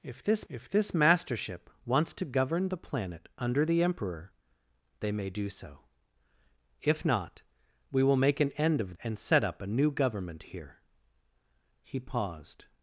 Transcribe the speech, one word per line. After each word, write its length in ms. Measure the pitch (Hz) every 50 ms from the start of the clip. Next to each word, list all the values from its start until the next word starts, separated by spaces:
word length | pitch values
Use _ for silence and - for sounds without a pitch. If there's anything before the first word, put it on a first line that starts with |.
| -
If 200 | 147 120 - -
this 240 | - 220 208 - -
if 200 | 139 117 - -
this 240 | - 208 208 - -
Mastership 760 | 160 151 156 175 170 - - 123 107 - - 92 85 _ - _ _ _
wants 300 | 117 123 143 165 - -
to 120 | - 185
govern 440 | 143 120 131 131 131 160 175 190 185
the 80 | 180
planet 500 | - - - - 123 98 90 87 82 _ - _
under 280 | - 123 120 123 139 156
the 180 | 156 170 170 170
Emperor, 480 | 180 175 - 107 92 85 80 87 - _ _ _ _ _ _ _ _ _ _ _ _ _ _
they 120 | - 104
may 160 | 104 104 98
do 220 | 98 90 104 101 101
so. 340 | - - - 76 69 - _ _ _ _ _ _ _ _ _ _ _ _ _ _ _ _ _ _ _ _
If 220 | - 147 156 151 -
not, 380 | 160 123 101 87 - _ - _ _ _ _ _ _ _ _ _ _
we 100 | 139 135
will 140 | 135 135 139
make 240 | 131 135 139 135 -
an 120 | 147 139
end 280 | - - 151 160 160 127
of 140 | 101 90 90 - -
and 160 | 117 110 -
set 240 | - - 165 143 113
up 180 | 92 - _
a 60 | 98
new 240 | 98 107 127 147 151
government 520 | 139 - 139 127 110 101 92 87 80 80 -
here." 380 | - - 90 76 71 - _ _ _ _ _ _ _ _ _ _ _ _ _ _ _ _ _ _ _ _ _ _
He 160 | - - 131
paused. 680 | 127 - - 120 104 92 82 78 73 - - - - _ _ _